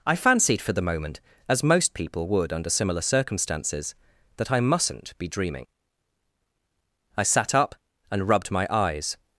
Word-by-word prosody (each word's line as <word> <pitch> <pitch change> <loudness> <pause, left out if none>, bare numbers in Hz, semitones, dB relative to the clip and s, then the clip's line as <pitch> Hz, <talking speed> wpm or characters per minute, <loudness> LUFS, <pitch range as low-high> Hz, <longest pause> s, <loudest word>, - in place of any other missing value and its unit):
I 155 - +3
fancied 195 - +5
for - - -3
the - - -2
moment, 80 -3 -5 0.3
as 130 +1 +2
most 165 +3 +4
people 85 0 -6
would 95 -6 0
under 85 +1 -5
similar 90 -2 +1
circumstances, 85 - -1 0.4
that - - -4
I 130 -2 +2
mustn't 140 +8 0
be 90 - -7
dreaming. 80 - -6 1.5
I - - +2
sat - - +3
up, - - +3 0.3
and 100 -1 -3
rubbed 105 -4 +2
my 95 0 -1
eyes. 90 -9 -1
95 Hz, 155 wpm, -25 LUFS, 85-130 Hz, 1.5 s, fancied